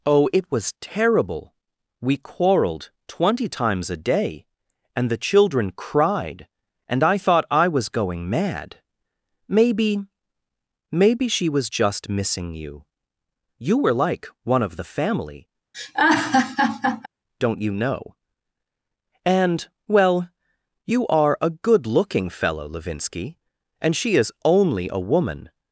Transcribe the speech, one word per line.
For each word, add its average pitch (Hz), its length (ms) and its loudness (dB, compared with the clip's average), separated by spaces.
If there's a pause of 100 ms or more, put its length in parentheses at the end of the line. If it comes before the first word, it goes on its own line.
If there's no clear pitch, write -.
Oh, 147 280 4
it 185 180 0
was - 300 -4
terrible! 170 720 -2 (480)
We 135 160 0
quarreled 135 720 0 (180)
twenty 220 400 0
times 98 440 -2
a 85 60 -4
day 120 480 -2 (500)
and 123 140 -2
the 117 120 -2
children 147 540 2
cried 151 720 -2 (400)
and 131 160 0
I 185 140 2
thought 175 340 2
I 156 160 4
was 143 220 -2
going 87 400 -4
mad. 117 480 -4 (720)
Maybe 214 520 2 (920)
Maybe 226 360 4
she 180 220 -2
was 143 200 0
just 101 400 -2
missing 95 440 -4
you. 73 300 -12 (760)
You 156 180 0
were 226 160 2
like 135 340 -2 (160)
one 123 200 2
of 87 120 -4
the 87 80 -8
family, 113 640 -6 (1900)
don't 110 220 -2
you 107 100 -2
know. 110 440 -4 (1120)
And, 180 440 2 (180)
well, 185 420 2 (560)
you 247 220 0
are 151 340 2
a 165 100 0
good 165 360 2
looking 110 420 0
fellow, 78 380 -4
Levinsky, 82 680 -8 (460)
and 160 120 0
she 220 220 -2
is - 160 2 (120)
only 156 460 2
a 98 100 -4
woman." 98 500 -2 (220)